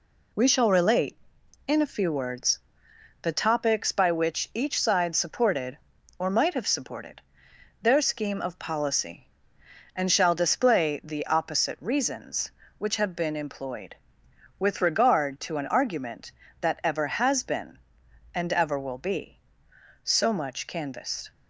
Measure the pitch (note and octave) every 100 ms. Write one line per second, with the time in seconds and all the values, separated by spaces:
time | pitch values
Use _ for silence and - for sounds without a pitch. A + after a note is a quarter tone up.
0 | _ _ _ - C4 - A3+ F#3 F3 A3+
1 | C#3+ - - _ _ _ - D4+ D4 -
2 | F3+ D3 B2+ B2 - - _ _ _ -
3 | - _ E3+ D#3 G#3+ A#3 A3+ A3 - -
4 | F3+ E3 E3 - - A3+ D4 - - F#3
5 | F3 D#3+ E3+ - A#3 C#3+ B2+ C3+ _ _
6 | _ _ F#3 G3+ D#4+ D4 G3 - C3 A#2
7 | - - _ _ - - - _ A3+ C#4
8 | - - G#3 G3 F3 - - D#3 C#3+ C#3
9 | E2+ - _ _ _ _ - - - -
10 | F#3 - F3+ E3+ F3 - B3+ G#3+ D#3 D3
11 | D#3 D3+ - D#3 - D3+ - - F3 C#4+
12 | A3 A2+ - - - _ - _ G#3 G#3
13 | G3+ E3+ D#3+ D3+ D3 - C3+ A#2 F#2 -
14 | _ _ _ _ - _ G3 - F3 D#3
15 | B3+ F3+ C#3+ C3+ - D3+ C#3 A#3+ C4 D#3+
16 | B2+ G#2+ - _ - _ E3 - E3+ D3+
17 | D3 - B3+ C4+ - C3+ D#2 - _ _
18 | _ - - F3+ F3 E3+ D#3 C#3+ C3+ B2+
19 | F3 F3 - _ _ _ _ - - _
20 | - - A3+ G3 C#3 - - F3 C#3+ B2
21 | - - - _